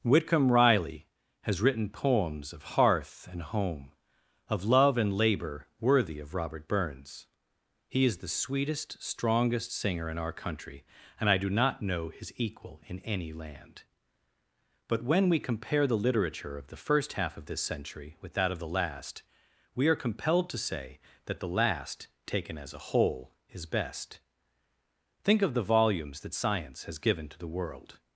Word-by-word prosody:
Whitcomb 150 +1 +5
Riley 105 -11 +5 0.4
has 100 -3 -1
written 115 -5 +2
poems 85 - 0
of - - -15
hearth - - +2
and 85 -1 -7
home, 80 -9 -4 0.6
of 100 -3 -2
love 130 +3 +6
and 105 -4 +2
labor 85 -9 0
worthy 115 - +3
of 75 0 -12
Robert 80 -3 -5
Burns. 70 -9 -4 0.6
He 130 - +1
is 125 -4 +3
the - - -12
sweetest, 145 +3 -2
strongest 115 0 0
singer 85 -7 -2
in 80 - -6
our 85 0 -4
country 70 +1 -9 0.4
and 105 - +2
I 100 - +7
do 95 +1 -2
not 120 +3 +2
know 85 -4 -2
his - - -12
equal 110 -10 -6
in 90 - -7
any 90 -7 -4
land. 80 -3 -13 1.0
But 115 0 -1
when 180 +9 +4
we 165 -2 +4
compare 125 +5 0
the 115 -6 +1
literature 85 - 0
of 70 -1 -13
the - - -13
first 150 -1 +1
half - - -3
of - - -13
this - - -4
century 75 +1 -6
with - - -13
that 95 -2 +2
of 95 - -5
the 85 -1 -8
last, 85 -4 -4 0.5
we 130 +4 +3
are 160 - +6
compelled 160 - 0
to - - -5
say 65 -4 -5 0.3
that - - -6
the - - -4
last, - - -1 0.2
taken 80 - -4
as 70 -1 -11
a 75 - -12
whole, 65 0 +1 0.2
is 85 -3 -9
best. - - -4 1.0
Think 210 0 +5
of 175 -10 +2
the 120 - +1
volumes 105 -10 +2
that - - -10
science 85 -11 -2
has 80 - -8
given 80 -6 0
to 80 - -19
the 85 - -8
world. 85 +1 -7
100 Hz, 170 wpm, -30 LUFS, 80-120 Hz, 1.0 s, I